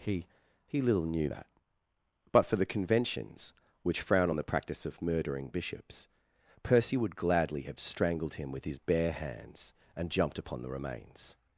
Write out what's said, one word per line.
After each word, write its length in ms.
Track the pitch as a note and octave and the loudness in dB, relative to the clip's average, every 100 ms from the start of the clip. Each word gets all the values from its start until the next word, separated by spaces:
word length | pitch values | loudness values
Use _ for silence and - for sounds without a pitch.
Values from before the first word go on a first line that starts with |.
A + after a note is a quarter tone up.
He 240 | - F#2 - _ _ _ | -2 -4 -4 _ _ _
he 160 | _ D3 | _ 0
little 240 | B2+ G2 | 4 4
knew 240 | E2 D#2+ D2 | 2 0 0
that, 220 | - - _ _ _ _ _ _ _ _ | -2 -14 _ _ _ _ _ _ _ _
but 160 | A2 - | 6 6
for 80 | |
the 180 | G2+ F#2 | 0 2
conventions 800 | G#2+ F2+ A2+ B2 - G#1+ - - _ _ _ | 0 2 2 2 -4 -8 -10 -12 _ _ _
(which 180 | F2 E2 | -2 -2
frown 300 | - F#2+ F2 | 2 4 4
on 80 | D#2 | 0
the 60 | |
practice 420 | - D2+ - D2+ | -2 -4 -2 -6
of 160 | D#2 - | -6 -4
murdering 480 | E2 E2 D#2 C#2 C2+ | -2 -2 -2 -6 -6
bishops), 580 | F2 - - - - - _ _ _ _ _ | -6 -6 -10 -10 -10 -10 _ _ _ _ _
Percy 360 | - B2 A2+ C3 | 4 4 6 0
would 180 | G#2+ - | -2 0
gladly 460 | F2 F2 D#2+ D2+ | 2 4 2 -4
have 160 | C2+ C2+ | -8 -4
strangled 560 | - - F2 E2 D#2 | -4 0 0 0 -4
him 160 | - C#2+ | -6 -6
with 140 | C2+ | -6
his 120 | D#2+ | -6
bare 380 | C#2 - E2 E2+ | -6 0 2 2
hands 600 | D#2 D2+ A1 A1+ - - _ _ - | -2 -8 -8 -14 -12 -12 _ _ -8
and 140 | E2+ | -2
jumped 300 | F#2 D#2 - | 0 0 -2
upon 240 | - A#1+ | -8 -8
the 60 | B1+ | -6
remains. 680 | C2+ C#2 A#1+ G1+ - - - _ | -6 -6 -8 -12 -12 -12 -12 _